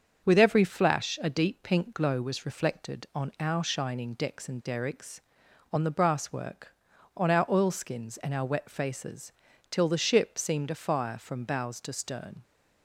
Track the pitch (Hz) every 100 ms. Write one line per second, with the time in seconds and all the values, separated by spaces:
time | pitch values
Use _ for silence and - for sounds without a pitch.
0 | _ _ - 185 220 220 190 - 175 156
1 | - - 180 139 170 - - 175 180 -
2 | 151 131 123 131 143 - 160 - - 135
3 | - 147 139 - 156 170 165 - 131 123
4 | 120 117 147 - - 127 131 120 127 -
5 | - - _ _ _ _ _ 156 160 151
6 | 175 147 - 131 - - - _ _ _
7 | _ - 170 170 - 190 190 - - 123
8 | 113 - - 139 131 147 - - 139 131
9 | - - - _ _ _ _ - 165 165
10 | - - - - - 151 143 156 - 147
11 | 120 117 - 127 117 139 123 120 - 131
12 | - 127 - 120 - _ _ _